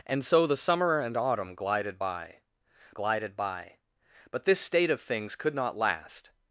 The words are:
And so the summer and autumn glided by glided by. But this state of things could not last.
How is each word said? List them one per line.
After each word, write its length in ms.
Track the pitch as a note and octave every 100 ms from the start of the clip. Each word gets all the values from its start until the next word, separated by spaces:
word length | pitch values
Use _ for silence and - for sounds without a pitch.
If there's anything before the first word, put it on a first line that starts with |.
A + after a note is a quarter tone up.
And 180 | - C3+
so 240 | C3 E3 E3
the 100 | C#3+
summer 420 | - F3 F3 D#3
and 180 | A#2+ A#2
autumn 380 | B2+ A2 F#2
glided 440 | F2+ G2 G#2 G2+ F#2+
by 400 | F#2+ F2 E2 - _ _ _ _ -
glided 420 | - G#2 A2 G#2+
by. 380 | G2+ G2+ F2+ F2 - _ _ _ - -
But 140 | B2+ -
this 140 | F#3+
state 300 | - F3 F3
of 100 | C3+
things 360 | - A2+ G#2 -
could 180 | D#3
not 240 | C#3 B2 G#2
last. 540 | A2 E2 - - - _ _